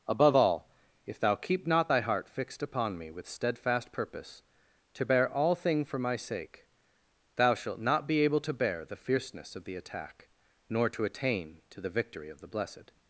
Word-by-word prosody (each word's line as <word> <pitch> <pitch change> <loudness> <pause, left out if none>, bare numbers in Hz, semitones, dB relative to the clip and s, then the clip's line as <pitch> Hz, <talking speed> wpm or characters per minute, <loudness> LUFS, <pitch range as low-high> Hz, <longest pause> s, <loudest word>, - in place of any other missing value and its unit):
Above 145 -1 +7
all, 135 - +5 0.3
if - - -10
thou 105 -2 +4
keep 185 - -2
not 165 -1 +4
thy 130 - +5
heart 115 -1 -1
fixed 135 +2 -7
upon 115 -9 -2
Me 80 -1 -11
with 85 +3 -12
steadfast 120 0 -1
purpose - - -7 0.5
to - - -3
bear 130 -1 +5
all 155 +5 +3
thing 170 -4 +1
for 135 - -6
My 125 -1 0
sake, 110 - -8 0.7
thou 120 0 +6
shalt 115 - -7
not 145 +7 +2
be 155 -1 +4
able 150 0 +4
to 155 +1 -3
bear 85 - -1
the - - -11
fierceness 130 0 -3
of 95 - -11
the 95 - -8
attack, 90 - -11 0.4
nor 115 0 +2
to 110 - -3
attain 100 - -2
to - - -15
the - - -5
victory 75 - -4
of - - -15
the - - -16
blessed. - - -7
125 Hz, 190 wpm, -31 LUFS, 110-150 Hz, 0.7 s, Above